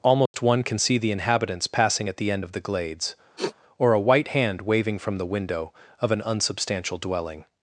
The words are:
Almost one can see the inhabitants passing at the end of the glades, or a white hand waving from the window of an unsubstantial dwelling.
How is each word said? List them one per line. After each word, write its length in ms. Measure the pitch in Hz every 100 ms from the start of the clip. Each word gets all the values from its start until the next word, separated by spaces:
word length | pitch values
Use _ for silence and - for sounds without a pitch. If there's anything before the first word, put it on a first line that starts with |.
Almost 380 | 127 135 131 -
one 220 | 120 120
can 160 | 123 110
see 180 | - 123
the 140 | 110
inhabitants 560 | 98 95 117 107 90 -
passing 420 | - 110 - 104
at 100 | 92
the 140 | 101
end 140 | 98
of 80 | 90
the 100 | 95
glades, 540 | 87 95 85 80 - - _ - - _ _ _
or 160 | 123
a 60 | 107
white 300 | 107 135 151
hand 340 | 139 117 92
waving 380 | 98 110 107 104
from 180 | - 95
the 80 |
window 480 | 90 101 92 85 80 _ - _
of 100 | 113
an 100 | 107
unsubstantial 760 | 113 107 - 101 - 98 90 90
dwelling. 460 | 92 90 82 78 - _